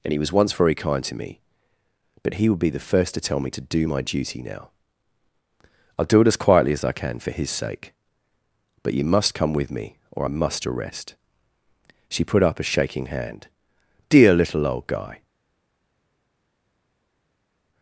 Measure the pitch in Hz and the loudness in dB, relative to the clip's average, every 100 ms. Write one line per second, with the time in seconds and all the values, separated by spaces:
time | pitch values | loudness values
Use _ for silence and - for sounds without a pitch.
0 | - 76 76 95 104 - 85 76 80 69 | -2 -2 0 2 0 2 2 2 -2 -4
1 | - 58 53 - _ _ _ _ _ _ | -6 -10 -12 -14 _ _ _ _ _ _
2 | _ _ - 95 110 92 85 69 - 92 | _ _ -6 0 0 2 -2 -4 0 0
3 | 87 - - 71 65 - 65 82 80 69 | 2 -4 -4 -4 -4 -8 -4 -2 0 -2
4 | 65 71 64 - 58 50 - _ _ _ | -4 -6 -6 -10 -12 -14 -18 _ _ _
5 | _ _ _ _ _ _ _ _ _ - | _ _ _ _ _ _ _ _ _ -6
6 | 80 110 113 - - 90 67 73 65 - | 4 6 6 4 6 6 6 -2 -4 -4
7 | 67 58 - - 69 - 55 50 - _ | -8 -6 -8 -6 -6 -6 -8 -10 -16 _
8 | _ _ _ _ _ _ _ _ - 64 | _ _ _ _ _ _ _ _ -4 -2
9 | 76 98 - - 78 76 67 62 53 _ | 2 0 0 -2 -2 -2 -4 -8 -10 _
10 | _ - 65 76 78 - 64 62 50 - | _ -8 -6 -2 -4 -4 -6 -6 -8 -12
11 | - _ _ _ _ _ _ _ _ _ | -18 _ _ _ _ _ _ _ _ _
12 | _ - 82 101 90 - 78 - 69 - | _ -4 2 4 4 0 -4 -2 -2 -4
13 | 64 69 57 53 - _ _ _ _ _ | -8 -8 -8 -12 -20 _ _ _ _ _
14 | _ 147 107 87 85 80 73 64 - 52 | _ 8 8 8 2 0 -2 -4 -6 -8
15 | 50 - _ _ _ _ _ _ _ _ | -8 -18 _ _ _ _ _ _ _ _
16 | _ _ _ _ _ _ _ _ _ _ | _ _ _ _ _ _ _ _ _ _
17 | _ _ _ _ _ _ _ _ | _ _ _ _ _ _ _ _